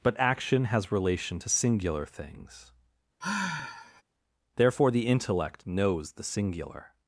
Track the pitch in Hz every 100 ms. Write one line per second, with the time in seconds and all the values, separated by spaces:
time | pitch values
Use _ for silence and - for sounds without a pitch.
0 | 120 117 127 131 - 131 123 113 90 104
1 | 92 90 - 87 - - 123 110 90 76
2 | 71 - 71 71 - - - _ _ _
3 | _ _ 196 202 185 156 135 - - -
4 | _ _ _ _ _ - 123 - 135 120
5 | 117 127 - 92 80 - - 92 98 85
6 | 76 - - - 101 85 69 - - _